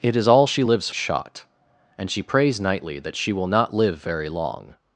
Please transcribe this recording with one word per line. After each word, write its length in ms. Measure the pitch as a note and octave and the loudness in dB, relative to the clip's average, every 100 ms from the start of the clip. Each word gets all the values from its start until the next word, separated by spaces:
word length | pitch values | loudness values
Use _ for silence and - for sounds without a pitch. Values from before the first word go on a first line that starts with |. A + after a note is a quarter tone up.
It 140 | A#2+ | 2
is 120 | A#2 A2 | 2 6
all 200 | B2 C#3 | 6 6
she 160 | - | 2
lives 280 | B2 A2+ - | 2 0 -2
"shot." 500 | - - D2 - - _ _ _ _ _ - | -8 -4 -4 -6 -20 _ _ _ _ _ -10
And 120 | G2 | -6
she 120 | G#2 | -6
prays 380 | - C3+ C#3+ A2 | 0 2 2 0
nightly 380 | G2 G2 D#2+ C#2+ | -2 -2 -6 -10
that 160 | D2+ - | -10 -6
she 160 | - | -4
will 160 | G2 F#2 | -2 2
not 260 | G#2+ A#2 | 2 2
live 240 | G#2+ A2 D#2 | 2 0 0
very 300 | - D#2+ D2+ | -6 -6 -6
long. 480 | E2 D2+ G1+ G1+ - _ | -6 -6 -8 -16 -20 _